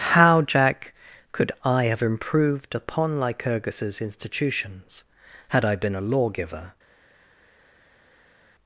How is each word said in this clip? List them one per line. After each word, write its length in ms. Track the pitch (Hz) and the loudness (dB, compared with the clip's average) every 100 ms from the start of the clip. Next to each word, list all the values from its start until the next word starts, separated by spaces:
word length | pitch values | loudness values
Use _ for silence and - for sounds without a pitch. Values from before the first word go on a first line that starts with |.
How, 400 | - 170 170 165 | 4 6 8 6
Jack, 540 | 147 135 131 - - _ - - _ | 4 4 4 2 -14 _ -20 -20 _
could 200 | - 117 - | -4 -4 0
I 200 | 135 127 | 0 2
have 180 | 120 113 | 2 0
improved 720 | 117 113 - 156 151 143 - | 0 0 0 2 2 0 -6
upon 460 | 117 - - 160 147 | -8 -4 -2 -2 0
Lycurgus's 800 | 123 113 131 117 104 - 107 - | -2 -2 -2 -2 -4 -6 -6 -4
institutions 1000 | 110 - - - 143 - 101 95 - - _ _ - - - | -8 -8 -10 -4 -2 -2 -6 -12 -18 -20 _ _ -20 -20 -2
had 140 | 131 | 0
I 120 | 113 | 0
been 200 | 98 104 | 0 -2
a 60 | 95 | -4
lawgiver! 720 | 101 135 117 95 82 80 87 _ _ _ _ _ _ _ _ _ _ _ _ _ _ _ _ _ _ _ | -2 0 -2 -4 -8 -10 -14 _ _ _ _ _ _ _ _ _ _ _ _ _ _ _ _ _ _ _